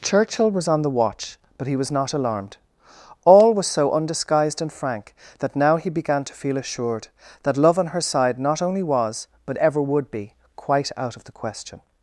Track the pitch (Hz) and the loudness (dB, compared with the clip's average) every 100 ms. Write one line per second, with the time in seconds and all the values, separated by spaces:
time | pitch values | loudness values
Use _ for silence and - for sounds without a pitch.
0 | - 196 220 - 220 190 170 156 147 127 | 0 0 0 0 0 0 0 0 0 0
1 | 110 - - - _ - 131 131 135 143 | 0 -2 -14 -16 _ -10 -6 -4 -2 -2
2 | 135 147 123 107 98 - _ _ _ - | -2 -2 -2 -4 -8 -18 _ _ _ -20
3 | - - - 196 226 208 180 - 143 156 | -20 0 8 10 8 4 -2 0 2 0
4 | 160 160 - 151 151 - 160 - 139 110 | -2 -6 0 0 0 -2 -8 -6 -6 -8
5 | - _ - - 135 143 143 160 185 160 | -12 _ -20 -8 -6 2 2 2 0 -4
6 | 151 143 139 - 139 135 127 - 117 110 | -2 -2 -4 -8 -6 -4 -6 -6 -4 -6
7 | - _ - - 143 135 156 175 170 175 | -10 _ -20 -6 -4 4 4 4 -2 -4
8 | - 143 127 123 139 151 180 190 170 131 | -2 0 0 0 -2 -2 -2 -2 -2 0
9 | 110 110 - _ - 127 156 147 139 143 | -2 -6 -16 _ -10 0 0 0 0 -2
10 | 135 110 104 _ _ - - 143 139 - | -2 -10 -12 _ _ -14 -2 0 -2 -6
11 | 123 113 - - 117 - - - _ _ | -8 -10 -20 -10 -10 -10 -18 -20 _ _